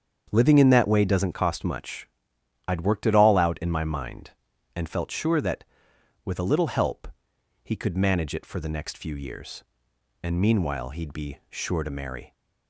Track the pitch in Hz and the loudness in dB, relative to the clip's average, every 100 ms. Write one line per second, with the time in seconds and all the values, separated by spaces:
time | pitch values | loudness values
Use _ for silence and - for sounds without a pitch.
0 | _ _ _ 107 127 147 135 127 107 107 | _ _ _ 2 6 8 8 6 6 2
1 | 101 98 92 - 90 - 92 64 - - | 4 2 0 0 -2 -2 -6 -6 -10 -16
2 | - _ _ _ _ _ - 87 90 107 | -18 _ _ _ _ _ -6 -2 0 0
3 | 113 104 107 98 85 82 87 82 80 76 | 2 6 6 6 2 0 -4 -2 -2 -4
4 | 62 53 - _ _ _ _ - 82 92 | -8 -12 -18 _ _ _ _ -10 -6 -6
5 | 80 - 160 165 101 - - _ _ _ | -6 -4 0 0 0 -6 -10 _ _ _
6 | _ _ - 90 92 156 156 - 80 - | _ _ -8 -4 0 0 0 0 -2 -4
7 | - - _ _ _ _ _ 107 104 87 | -14 -16 _ _ _ _ _ -4 -4 0
8 | 98 92 78 78 - 85 78 78 - - | 0 0 -2 -6 -8 -8 -6 -6 -8 -10
9 | 80 71 67 52 - - _ _ _ _ | -10 -8 -10 -12 -14 -18 _ _ _ _
10 | _ _ 85 87 104 110 80 67 62 76 | _ _ -4 0 2 2 0 -4 -8 -8
11 | 78 76 73 67 _ - - 87 73 69 | -8 -8 -10 -10 _ -12 -4 -4 -2 -6
12 | 67 64 57 _ _ _ | -8 -10 -14 _ _ _